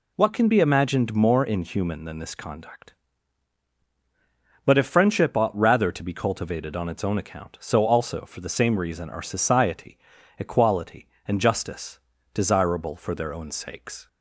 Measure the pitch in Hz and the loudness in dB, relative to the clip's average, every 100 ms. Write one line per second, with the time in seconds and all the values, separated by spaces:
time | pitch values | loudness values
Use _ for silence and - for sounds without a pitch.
0 | _ - 208 214 226 214 151 139 139 135 | _ 0 0 2 4 4 4 4 2 0
1 | 113 107 110 127 139 101 85 98 90 78 | 0 2 4 4 2 -2 -2 -2 -2 -4
2 | 80 80 80 - 90 78 - - - _ | -8 -8 -10 -10 -12 -12 -16 -20 -20 _
3 | _ _ _ _ _ _ _ _ _ _ | _ _ _ _ _ _ _ _ _ _
4 | _ _ _ _ _ _ - 135 127 175 | _ _ _ _ _ _ 2 4 4 4
5 | 202 - 156 - 110 104 107 120 95 - | 4 2 0 2 -2 2 4 4 2 -2
6 | 85 85 101 92 85 82 78 85 85 82 | -10 -4 -4 -4 -4 -6 -6 -6 -6 -4
7 | 101 101 - - - _ - 117 107 - | -2 -2 -6 -16 -18 _ 0 2 4 2
8 | - - - - 90 - 117 107 85 82 | 2 -8 -10 -12 -8 0 0 2 -2 -6
9 | 82 85 - 95 - 127 107 80 - _ | -10 -10 -8 -6 0 2 2 -2 -14 _
10 | _ _ _ _ - - 113 95 82 - | _ _ _ _ -2 2 4 2 -6 -16
11 | _ _ - 98 113 110 - 73 - - | _ _ -6 0 2 0 -8 -12 -16 -18
12 | _ _ _ - 92 98 90 87 82 76 | _ _ _ -4 2 2 2 -2 -6 -10
13 | - 82 78 78 78 - - - - - | -8 -6 -8 -8 -10 -12 -12 -14 -16 -18
14 | - _ | -18 _